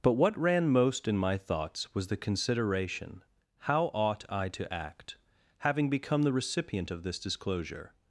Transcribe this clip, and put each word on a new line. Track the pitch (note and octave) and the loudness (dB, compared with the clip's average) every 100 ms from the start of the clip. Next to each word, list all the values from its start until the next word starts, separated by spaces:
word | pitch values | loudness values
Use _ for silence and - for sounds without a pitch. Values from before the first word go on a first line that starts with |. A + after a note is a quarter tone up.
But | C3 | 4
what | A#2+ F#3 G#3+ | 4 2 4
ran | E3+ F3 E3 | 2 4 4
most | B2+ C3 B2+ - | 6 4 2 0
in | G#2 | 2
my | F#2 G2 | 2 0
thoughts | - D#2+ D2+ - - | -2 -2 -2 -6 -6
was | G2+ F#2 | -4 -4
the | G2+ | -4
consideration | - G2+ - A#2+ A2 F#2+ F#2 - E2+ F#2+ _ _ _ _ | -2 -2 0 0 0 0 -2 -6 -10 -16 _ _ _ _
how | - D3 E3+ | 0 0 0
ought | G#2+ G#2+ G#2 - | 2 0 0 -6
I | G2 F#2 | -4 -4
to | - G2 | -6 -6
act, | F2 D#2 - - - _ _ _ _ | -6 -8 -12 -18 -18 _ _ _ _
having | D3 C#3+ C#3+ | 0 2 0
become | C#3 - D3+ | 0 0 2
the | D3 | 2
recipient | C3 - - - G2+ F2 | 2 -2 -6 -4 -4 -4
of | F2 | -4
this | F2+ - | -4 -6
disclosure | F#2+ - - F#2 D#2 C#2 - _ _ | -6 -4 -2 -4 -4 -10 -14 _ _